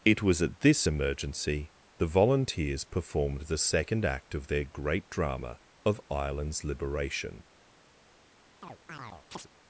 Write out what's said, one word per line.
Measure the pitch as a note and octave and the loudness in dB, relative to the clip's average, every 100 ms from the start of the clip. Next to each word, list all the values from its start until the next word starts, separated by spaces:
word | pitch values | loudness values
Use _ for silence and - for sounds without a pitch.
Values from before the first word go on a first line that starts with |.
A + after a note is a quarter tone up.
It | G#2+ G#2+ | 6 6
was | G2 E2+ | 4 4
at | D#2+ - | 2 4
this | C#3+ D3+ E2+ | 4 6 2
emergency | D2+ C#2 C#2 D2 - - D2+ D2 _ _ - | 2 0 -2 -6 -4 -4 -4 -6 _ _ -4
the | E2+ | 2
Volunteers | F#2 A2 C3+ C3 - D2 C#2 - | 6 6 4 2 -2 -2 -2 -4
performed | F2+ - D2+ C#2+ C#2 | -4 -2 0 0 -2
the | C#2+ D#2+ | -4 -2
second | - E2 D2+ A2 F#2+ | 2 0 2 0 0
act | C2+ - | -2 -6
of | D2+ C2+ | -8 -2
their | D2 | -2
great | C#2 - C#2+ F2+ - | -2 -4 -2 -2 -2
drama | - D2+ C2 B1 A#1 - _ | -2 -2 -2 -8 -12 -20 _
of | G#2+ G#2 - | -2 -2 -4
Ireland's | C#2+ C#2+ C#2+ D2+ D2+ | -4 -2 -4 -4 -4
liberation. | D2+ C#2 C#2+ C#2+ C#2 - - - - _ _ _ _ _ _ _ _ _ _ _ F#3 - - D3+ A#2 E2+ - - - _ | -6 -4 -4 -4 -4 -4 -8 -12 -20 _ _ _ _ _ _ _ _ _ _ _ -20 -18 -16 -14 -14 -16 -16 -16 -16 _